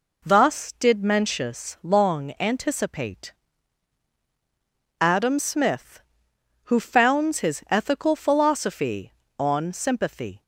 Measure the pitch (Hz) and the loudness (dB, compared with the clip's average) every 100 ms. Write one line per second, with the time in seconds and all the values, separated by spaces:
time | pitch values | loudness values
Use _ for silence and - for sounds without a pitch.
0 | _ _ 160 202 277 - - - 240 214 | _ _ 2 6 6 2 -14 0 2 2
1 | 196 208 214 - 123 120 - - 165 202 | 2 0 0 -4 -6 -8 -16 -14 0 2
2 | 196 156 139 - 202 247 - - 196 - | 2 0 -6 -6 -4 -2 -4 -4 -6 -6
3 | 113 92 - _ _ _ _ _ _ _ | -8 -10 -20 _ _ _ _ _ _ _
4 | _ _ _ _ _ _ _ _ _ _ | _ _ _ _ _ _ _ _ _ _
5 | 165 185 240 285 - 302 254 127 - - | 2 2 0 -2 -2 0 0 -2 -10 -20
6 | _ _ _ _ _ _ - 240 - 247 | _ _ _ _ _ _ -2 -2 2 4
7 | 240 285 311 - 175 147 - 202 - 285 | 4 2 0 -2 -4 -4 -2 -2 0 -2
8 | - 208 - 294 302 302 208 - 135 101 | 0 0 0 2 2 0 -6 -4 -4 -4
9 | 92 _ _ - 143 143 165 180 - 254 | -10 _ _ -4 -2 -2 -4 -6 -4 -2
10 | 170 - 113 95 | -4 -6 -12 -10